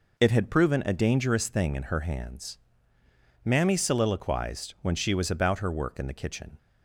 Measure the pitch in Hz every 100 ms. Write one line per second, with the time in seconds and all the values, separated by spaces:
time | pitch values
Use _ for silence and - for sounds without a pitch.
0 | _ _ 120 117 98 156 165 139 - 87
1 | 110 131 127 113 - 110 82 67 65 82
2 | 80 69 60 62 - - _ _ _ _
3 | _ _ _ _ 113 131 185 185 - 123
4 | 110 95 - 64 58 60 - - 92 85
5 | - 92 87 82 90 95 95 78 64 -
6 | 67 69 - - - 76 _ _